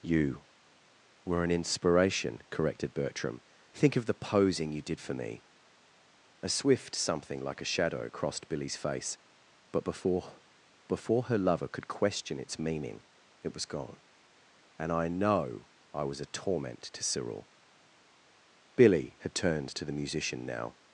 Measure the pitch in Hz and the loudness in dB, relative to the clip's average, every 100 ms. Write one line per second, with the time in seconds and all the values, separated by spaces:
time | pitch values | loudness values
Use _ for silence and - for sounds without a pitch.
0 | 85 80 71 60 - _ _ _ _ _ | 4 4 4 -2 -14 _ _ _ _ _
1 | _ _ - 87 85 85 82 - 90 87 | _ _ -2 0 2 0 0 0 4 6
2 | 95 - 69 57 - - 78 - 73 - | 6 2 -4 -8 -8 0 0 0 -6 -2
3 | 69 - 64 60 _ - - - 147 131 | -4 -4 -6 -8 _ -20 -20 2 2 4
4 | 113 - - 104 98 82 78 76 73 82 | -2 -4 2 4 6 4 -4 -4 -6 -6
5 | - 65 57 57 _ _ _ _ _ _ | -4 -6 -6 -10 _ _ _ _ _ _
6 | _ _ _ _ 95 - 139 123 - - | _ _ _ _ -4 0 4 4 2 -4
7 | - 80 - 67 67 - 80 - 82 71 | -2 -2 -4 -6 -6 -6 -4 0 2 0
8 | 60 - 73 - - 76 69 - 76 71 | -6 -4 -4 -4 -4 -4 -4 -4 -4 -4
9 | - - _ _ _ _ _ 82 90 85 | -6 -10 _ _ _ _ _ -2 -2 -2
10 | 92 90 - - - _ _ _ - 90 | 0 0 -2 -18 -20 _ _ _ -4 -4
11 | - 117 120 113 90 82 69 - - - | 2 0 2 2 4 2 -2 -8 -10 0
12 | 104 - - 71 - - 80 80 64 52 | 0 0 -6 -8 -8 -4 -2 -2 -4 -10
13 | - _ _ - - - - 78 65 - | -18 _ _ -10 -10 -8 -8 -6 -8 -14
14 | _ _ _ _ _ - _ - 80 85 | _ _ _ _ _ -20 _ -6 -2 0
15 | 85 87 104 98 67 53 - _ _ 73 | 0 2 2 2 0 -6 -16 _ _ -6
16 | 71 69 69 - - 85 65 58 - - | -4 -6 -8 -6 -2 -2 -4 -10 -14 -8
17 | - - 58 52 - _ - _ _ _ | -4 -4 -4 -8 -12 _ -20 _ _ _
18 | _ _ _ _ _ _ _ - 117 82 | _ _ _ _ _ _ _ 8 10 10
19 | 64 - - - 92 78 65 - 73 71 | 0 -8 -6 0 2 0 -2 -6 -6 -4
20 | 69 76 - 64 62 60 58 - _ | -2 -4 -4 -6 -8 -6 -8 -10 _